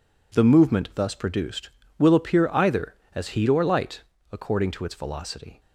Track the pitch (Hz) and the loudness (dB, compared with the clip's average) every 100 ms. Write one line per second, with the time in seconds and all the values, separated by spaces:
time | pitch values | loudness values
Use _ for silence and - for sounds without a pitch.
0 | _ _ _ - 117 151 160 101 87 - | _ _ _ 2 6 6 6 2 -2 -6
1 | 101 - - 92 82 - - _ _ _ | -6 -4 -4 -4 -6 -10 -18 _ _ _
2 | 151 165 - 175 165 151 185 110 - _ | 4 4 2 0 0 0 0 -2 -6 _
3 | _ - - 107 113 147 170 170 - - | _ -10 -6 -2 2 2 2 -2 -4 -12
4 | _ _ _ 101 - 104 95 - 87 - | _ _ _ -16 -4 -2 -2 -4 -10 -10
5 | 67 71 - - - - _ | -10 -10 -12 -14 -16 -20 _